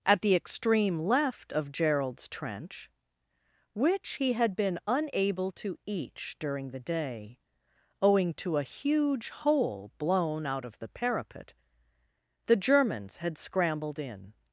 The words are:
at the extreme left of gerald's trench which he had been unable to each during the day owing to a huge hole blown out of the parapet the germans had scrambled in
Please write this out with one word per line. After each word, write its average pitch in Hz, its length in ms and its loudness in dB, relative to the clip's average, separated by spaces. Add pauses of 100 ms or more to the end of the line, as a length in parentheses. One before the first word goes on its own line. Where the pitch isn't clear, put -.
at 202 160 6
the 202 140 6
extreme 208 640 0
left 247 540 -2
of 143 180 -2
gerald's 143 560 0
trench - 640 -10 (800)
which 330 400 0
he 262 200 0
had 220 240 0
been 196 300 0
unable 196 680 0
to - 320 -6
each 175 540 -6
during 139 320 -4
the 127 80 -8
day 123 600 -6 (640)
owing 190 320 6
to 165 240 -2
a 143 60 2
huge 285 680 0
hole 139 680 0
blown 156 480 0
out 135 180 -2
of 113 140 -14
the - 100 -8
parapet - 640 -4 (920)
the 233 100 8
germans 196 640 2
had 165 180 -4
scrambled 156 600 0
in 107 340 -10 (200)